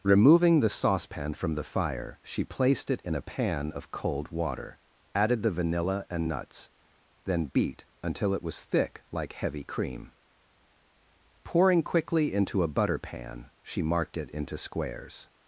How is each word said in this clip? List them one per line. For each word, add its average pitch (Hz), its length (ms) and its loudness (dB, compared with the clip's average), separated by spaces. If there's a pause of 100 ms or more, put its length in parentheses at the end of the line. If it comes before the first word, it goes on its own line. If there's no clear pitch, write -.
Removing 151 580 8
the 110 80 4
saucepan 85 680 -2
from 82 180 -2
the 76 100 -2
fire, 64 600 -4
she - 200 -4
placed 131 460 0
it 131 140 -2
in 85 100 -2
a 71 80 0
pan 76 520 -2
of - 180 -10
cold 76 400 -2
water, 65 480 -4 (340)
added 110 300 2
the 110 80 2
vanilla 85 580 0
and 85 200 -2
nuts, - 420 -6 (560)
then 87 220 0
beat 80 380 -2 (160)
until 98 320 -2
it 92 80 -2
was - 220 -6
thick - 380 -2 (100)
like 80 220 -6
heavy 73 320 -6
cream. 62 480 -6 (1300)
Pouring 175 400 4
quickly 160 500 0
into 98 300 2
a 82 40 2
butter 82 300 0
pan, 60 520 -10 (120)
she - 220 -6
marked 85 340 0
it 76 140 -6
into 76 260 -6
squares. 65 720 -8 (180)